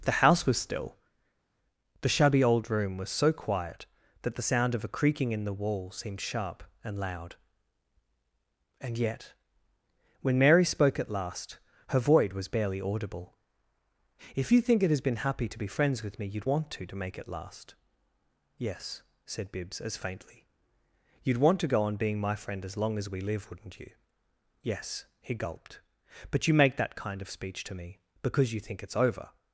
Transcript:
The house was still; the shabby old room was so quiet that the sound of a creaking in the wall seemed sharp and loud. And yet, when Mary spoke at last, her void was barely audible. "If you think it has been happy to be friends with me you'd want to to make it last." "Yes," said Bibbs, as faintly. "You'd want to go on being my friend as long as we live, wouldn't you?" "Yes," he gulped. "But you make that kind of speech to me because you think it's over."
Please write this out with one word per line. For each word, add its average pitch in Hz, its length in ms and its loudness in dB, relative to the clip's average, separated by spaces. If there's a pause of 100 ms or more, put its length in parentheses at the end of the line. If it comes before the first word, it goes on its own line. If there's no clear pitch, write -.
The - 180 2
house 156 260 8
was 127 100 4
still; - 400 -6 (1040)
the 127 80 0
shabby 139 340 6
old 117 260 4
room 101 280 -2
was 95 120 -6
so 151 220 4
quiet 95 540 -4 (380)
that 117 120 -4
the - 60 -6
sound 120 340 2
of 107 80 -4
a 123 60 -6
creaking 147 420 0
in 107 140 -4
the 101 80 -4
wall 98 380 -4
seemed 98 280 -10
sharp 101 420 -6 (220)
and 101 160 -6
loud. 87 380 -6 (1400)
And 117 160 -4
yet, 113 360 -4 (840)
when 127 180 0
Mary 156 280 8
spoke - 340 2
at - 100 -4
last, 95 500 -6 (320)
her 135 80 2
void 120 340 6
was 95 160 -6
barely 98 320 -2
audible. 95 560 -6 (1000)
"If 135 160 0
you 240 100 8
think 226 220 4
it 175 60 4
has 151 100 4
been 120 240 -2
happy 135 240 0
to - 100 -8
be 110 100 -4
friends 135 360 0
with 104 160 -8
me 107 60 -4
you'd 101 240 -4
want 151 240 0
to - 160 -10
to 95 100 -10
make 92 220 -6
it - 100 -12
last." 87 460 -12 (840)
"Yes," - 460 -8 (240)
said - 260 -8
Bibbs, 92 300 -8
as - 160 -6
faintly. - 480 -10 (760)
"You'd 127 220 2
want 185 160 6
to 151 80 0
go 113 140 2
on 104 140 0
being 107 220 -2
my 104 180 -2
friend 95 280 -6
as 92 140 -8
long 107 180 0
as 101 100 -4
we 95 140 -6
live, 101 300 -4
wouldn't 90 280 -16
you?" - 120 -16 (720)
"Yes," - 420 -6 (160)
he - 140 -6
gulped. - 460 -8 (500)
"But - 180 2
you 156 60 6
make 139 220 6
that - 180 -2
kind 98 260 -8
of 95 80 -10
speech - 360 -10
to 98 100 -10
me 87 240 -12 (240)
because 131 300 0
you 110 80 -4
think 104 200 -10
it's - 140 -12
over." 107 360 0 (240)